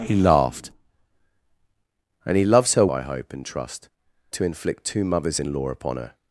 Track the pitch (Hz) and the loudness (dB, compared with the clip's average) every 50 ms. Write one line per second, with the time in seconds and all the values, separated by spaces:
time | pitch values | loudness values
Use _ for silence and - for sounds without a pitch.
0 | 117 110 104 98 92 90 78 73 65 62 - - - - - _ _ _ _ _ | -2 0 2 4 6 6 6 6 4 2 -4 -10 -18 -18 -20 _ _ _ _ _
1 | _ _ _ _ _ _ _ _ _ _ _ _ _ _ _ _ _ _ _ _ | _ _ _ _ _ _ _ _ _ _ _ _ _ _ _ _ _ _ _ _
2 | _ _ _ _ _ - 90 98 98 101 113 123 123 - - 123 104 90 67 65 | _ _ _ _ _ 0 0 2 4 6 6 6 4 4 4 4 4 2 2 -4
3 | 65 67 67 64 - _ - 67 65 - - 73 62 58 - - - _ _ _ | -6 -6 -8 -8 -8 _ -14 -14 -14 -10 -8 -8 -8 -8 -12 -18 -20 _ _ _
4 | _ _ _ _ _ _ - - 98 87 80 - - 87 - - _ - - 107 | _ _ _ _ _ _ -6 -4 -4 -4 -4 -4 -4 -4 -4 -4 _ -6 -2 -2
5 | 98 92 90 85 73 82 76 - 71 71 71 69 67 65 65 _ - 69 62 64 | 0 0 0 0 0 -2 -2 -2 -4 -4 -4 -4 -4 -6 -6 _ -6 -8 -6 -6
6 | 60 58 _ _ _ _ | -10 -12 _ _ _ _